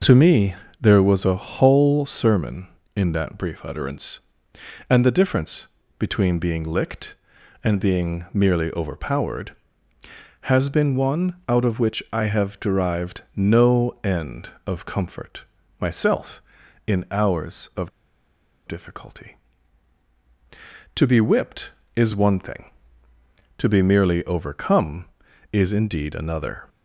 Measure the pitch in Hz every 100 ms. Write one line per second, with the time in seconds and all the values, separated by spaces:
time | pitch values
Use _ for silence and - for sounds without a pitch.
0 | - 127 165 143 98 - - _ 110 104
1 | 98 98 95 92 - - 135 139 143 147
2 | 139 - 113 101 64 67 95 _ _ -
3 | 90 80 78 - 90 78 80 76 67 71
4 | - - _ _ _ - - - - 127
5 | 123 123 190 98 82 - - _ _ _
6 | 110 - 92 87 85 82 80 85 143 -
7 | - - _ _ - _ 117 104 98 92
8 | 87 85 87 101 98 87 82 - 76 65
9 | - 139 87 58 104 - _ _ _ _
10 | - - - _ - 131 139 151 147 131
11 | 135 151 180 175 - 123 120 113 113 -
12 | - 113 107 107 98 - 110 95 90 87
13 | 90 - _ - 98 117 120 123 120 -
14 | 101 90 76 58 - - - 87 - -
15 | 90 - - - - _ _ _ 87 -
16 | 208 - - - _ _ - _ - 95
17 | 87 101 104 87 78 - - - 85 _
18 | _ _ _ _ _ _ - 87 - -
19 | - - - _ _ _ _ _ _ _
20 | _ _ _ _ _ - - - - -
21 | 131 120 110 226 - - - _ _ -
22 | 113 104 104 95 - - - _ _ _
23 | _ _ _ _ _ - 110 101 95 101
24 | 95 87 - 87 73 - - - 78 80
25 | - _ _ _ _ 104 92 104 107 82
26 | 73 80 78 80 65 - - _